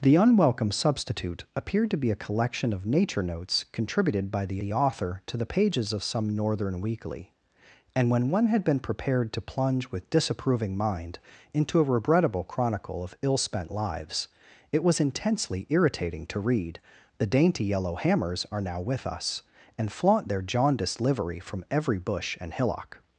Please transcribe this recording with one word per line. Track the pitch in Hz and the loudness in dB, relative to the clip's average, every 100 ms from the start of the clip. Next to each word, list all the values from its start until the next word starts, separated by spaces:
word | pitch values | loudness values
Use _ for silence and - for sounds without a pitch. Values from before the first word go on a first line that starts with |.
The | 135 | 8
unwelcome | 156 226 226 151 - 107 | 8 8 8 6 4 0
substitute | - 156 139 - 110 90 85 - | 2 0 0 -4 -4 -4 -6 -8
appeared | - - 202 220 | -8 -2 0 0
to | 175 | 0
be | 123 | 0
a | |
collection | 104 - 107 123 - 123 | -2 -2 0 0 0 -2
of | 95 98 | -2 0
nature | 147 202 - | 2 2 0
notes | 90 85 90 - - | -2 -4 -4 -6 -6
contributed | - 113 - 180 101 98 | -4 -2 0 0 0 -2
by | 101 95 | -4 -4
the | 95 | -4
the | 101 | -4
author | 110 139 - 92 92 - | 0 0 0 -6 -6 -8
to | 117 | -6
the | |
pages | 117 185 208 139 104 | -4 0 0 0 -2
of | 104 | -4
some | - 117 107 | -4 -2 -2
Northern | 104 107 107 98 90 | 0 0 0 -2 -2
weekly, | 107 113 - 69 87 _ _ _ - - _ | -4 -6 -8 -10 -12 _ _ _ -20 -20 _
and | 131 120 | 0 2
when | 120 123 | 2 2
one | 185 226 | 2 2
had | 220 | 2
been | 170 139 | 2 -2
prepared | - - - 127 113 | -2 -4 0 0 -2
to | - | -6
plunge | - - 131 131 123 | -8 -2 0 0 -4
with | 92 - | -8 0
disapproving | 160 - - - 120 104 95 | 0 0 -2 0 0 0 0
mind | 107 90 82 85 - - - | -2 -2 -8 -12 -18 -20 -6
into | 147 151 170 | -2 2 2
a | |
regrettable | 143 123 107 170 160 92 | 4 2 4 4 4 0
chronicle | 85 - 120 101 - 85 | -4 -2 -2 -2 -6 -8
of | 90 - | -8 -4
ill | 139 135 | 0 0
spent | - 101 87 | -2 -4 -4
lives | 98 104 80 80 - - _ - - _ | -4 -4 -4 -6 -8 -8 _ -20 -20 _
it | 156 | 2
was | 175 165 | 2 4
intensely | 147 - 214 220 - 92 - | 2 0 -2 -2 -2 -4 0
irritating | 160 165 - 87 80 | 4 4 2 -4 -4
to | 90 107 | -6 -2
read | 104 123 85 90 - - _ _ | 0 0 0 -10 -20 -20 _ _
"the | 104 | 2
dainty | 127 175 175 | 4 4 4
yellow | 101 98 92 | 0 0 0
hammers | 85 107 185 87 90 - | -2 0 2 0 -4 -4
are | 104 | -4
now | 92 87 | -4 -4
with | 92 131 | -4 -4
us | 95 85 - - _ _ - - | -4 -6 -8 -8 _ _ -18 -6
and | 107 | -6
flaunt | - 180 220 101 | 2 4 4 2
their | 98 | -4
jaundiced | 92 120 139 127 92 - | 0 2 2 2 -2 0
livery | 120 127 85 87 | 0 2 -2 -4
from | - 98 - | -8 -10 -2
every | 147 151 98 | -2 0 -2
bush | 90 92 - - | 0 -4 -4 -8
and | 85 | -8
hillock." | - 120 - - - _ | -2 -2 -2 -10 -20 _